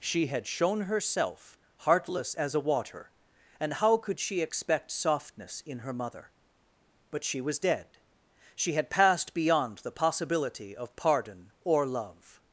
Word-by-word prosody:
She 165 -2 +1
had 130 -4 -4
shown 190 +5 +1
herself 210 +1 -1 0.2
heartless - - +2
as 145 +1 -2
a 150 - +3
water, 145 0 -2 0.5
and 150 -1 -2
how 220 +1 +6
could 210 -3 -5
she 185 -4 -1
expect 160 -1 0
softness 150 -3 -1
in 135 -6 -10
her 135 +2 -7
mother? 120 -1 -8 0.8
But - - -5
she 130 - -1
was 150 +2 -1
dead. - - -1 0.6
She 170 - 0
had 155 0 0
passed 190 -2 +5
beyond 160 - +2
the - - -8
possibility 160 - -1
of 120 0 -10
pardon 105 - 0
or 155 -5 +3
love. 110 -10 -8
150 Hz, 150 wpm, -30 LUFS, 125-170 Hz, 0.8 s, how